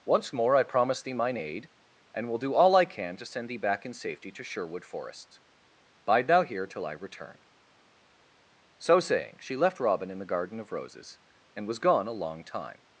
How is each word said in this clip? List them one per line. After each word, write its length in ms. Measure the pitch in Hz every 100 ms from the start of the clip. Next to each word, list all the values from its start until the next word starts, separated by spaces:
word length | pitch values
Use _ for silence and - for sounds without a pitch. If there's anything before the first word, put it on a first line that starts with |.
Once 280 | - 180 208
more 220 | 127 117
I 80 | 135
promise 400 | 123 127 123 127
thee 100 | 135
mine 240 | 127 123 123
aid, 320 | 78 82 - _ _ _ _
and 160 | - 117
will 100 | 117
do 160 | 135
all 200 | 131 185
I 100 | 190
can 300 | 180 - 90 92
to 80 |
send 240 | 117 123 117
thee 80 | 123
back 280 | 101 101
in 80 | 127
safety 380 | 117 - 76 98
to 120 | 92
Sherwood 400 | 127 - 85 85
Forest. 560 | - 80 62 - - - _ _ _ _ _ _
Bide 220 | - 113 127
thou 140 | 175
here 240 | 180 98
till 220 | 95 104 80
I 60 |
return." 440 | 78 95 - 76 - _ _ _ _ _ _ _ _ _ _ _ _ _ _
So 200 | - 180
saying, 380 | - 98 60 -
she 140 | -
left 240 | 135 180 185
Robin 300 | 117 92 92
in 80 | 95
the 80 |
garden 340 | 90 90 92 113
of 120 | 104
roses, 480 | - 64 65 - - _ _ _
and 120 | - 104
was 100 | 113
gone 300 | 180 143 101
a 120 | 113
long 240 | 80 80
time. 380 | - 107 64 - _ _